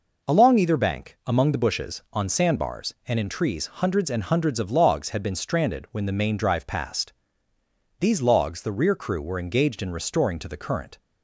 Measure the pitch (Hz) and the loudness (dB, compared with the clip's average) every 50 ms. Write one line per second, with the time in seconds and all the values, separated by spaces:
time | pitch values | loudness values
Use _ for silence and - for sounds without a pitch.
0 | _ _ _ _ _ - 143 190 233 262 254 220 180 165 165 135 110 90 71 64 | _ _ _ _ _ 2 6 6 8 8 8 6 4 2 2 2 2 0 0 -4
1 | 67 - - _ _ - 117 127 135 151 139 123 120 110 - - 67 - - - | -10 -18 -20 _ _ 0 2 4 4 2 2 2 2 0 0 0 -6 -8 -10 -14
2 | _ _ - 107 98 98 - - 175 175 151 85 71 62 60 55 - - - _ | _ _ -4 -4 -2 -2 0 0 2 2 2 0 -2 -4 -6 -8 -10 -12 -12 _
3 | _ - 120 113 104 98 - - 175 135 90 78 - - - - 185 185 180 202 | _ -4 -2 -2 -2 -4 -4 -2 -2 -2 -2 -4 -8 -10 -4 -2 -2 0 0 0
4 | 185 147 123 113 90 - 160 175 156 160 123 110 104 90 117 156 175 131 80 71 | 0 0 -2 -4 0 0 0 2 2 0 0 -2 -4 0 2 4 4 4 4 2
5 | - - - 104 98 104 95 - - - - 165 160 117 80 67 - _ - 107 | -4 -6 -6 -4 -4 -4 -4 -4 -4 -2 -2 0 0 0 -2 -6 -10 _ -6 -4
6 | 101 98 95 98 107 107 107 101 110 98 87 82 - - - 90 69 - - - | -2 -2 0 0 0 0 0 0 2 0 0 0 -2 -6 -6 -6 -6 -6 -8 -8
7 | - - _ _ _ _ _ _ _ _ _ _ _ _ _ _ _ _ _ _ | -8 -8 _ _ _ _ _ _ _ _ _ _ _ _ _ _ _ _ _ _
8 | 170 220 233 165 123 120 117 92 73 78 82 - - 110 101 98 147 196 196 - | 0 0 0 2 4 4 4 4 4 0 -4 -6 -6 -6 -2 0 0 0 0 -2
9 | - - 98 80 73 82 92 90 87 87 82 127 147 147 113 - 101 90 85 82 | -2 -4 -4 -4 -4 -6 -6 -6 -6 -2 0 0 0 0 -2 -4 -8 -6 -6 -6
10 | - - - 165 143 104 87 82 - 80 78 - - - 135 85 60 - - _ | -8 -4 -2 0 0 0 -2 -6 -8 -10 -12 -12 -6 -6 -6 -6 -6 -10 -20 _
11 | _ _ _ _ | _ _ _ _